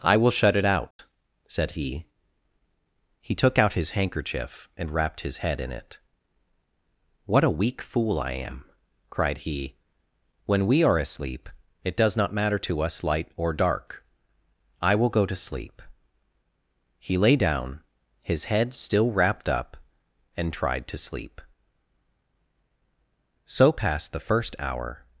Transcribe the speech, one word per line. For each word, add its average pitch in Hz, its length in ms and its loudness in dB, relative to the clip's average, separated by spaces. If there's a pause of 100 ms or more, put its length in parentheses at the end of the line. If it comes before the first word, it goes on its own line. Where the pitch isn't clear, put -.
"I 98 160 4
will 117 140 6
shut 101 240 4
it 98 100 2
out," 95 380 0 (440)
said 78 240 -2
he. 71 340 -6 (1160)
He - 140 -2
took 127 240 4
out 107 140 4
his 82 180 0
handkerchief 76 840 -4
and 80 160 -6
wrapped 80 300 -2
his - 160 -6
head 71 240 -2
in 64 100 -6
it. - 280 -12 (1300)
"What 113 180 4
a 117 120 2
weak 104 260 -2
fool 110 380 0
I 64 120 -4
am," 64 340 -8 (440)
cried 71 300 -2
he, 69 380 -6 (680)
"when 98 200 2
we 139 180 4
are 107 140 4
asleep 71 520 -4 (340)
it 90 140 -4
does 110 200 2
not 101 160 0
matter 104 260 0
to 80 220 -2
us 82 220 -2
light 80 320 -2
or 82 180 -2
dark; 80 500 -2 (800)
I 92 140 4
will 117 140 2
go 104 180 2
to 92 80 -4
sleep." - 480 -4 (1120)
He - 200 -2
lay 110 180 6
down, 73 480 -2 (380)
his 82 240 -2
head 117 280 0
still 110 380 2
wrapped 98 380 2
up, 62 280 -4 (600)
and 85 140 -2
tried 65 360 -4
to - 100 -6
sleep. - 440 -6 (2000)
So 135 260 4
passed 82 420 -4
the 73 140 -8
first 113 300 0
hour. 62 480 -8 (140)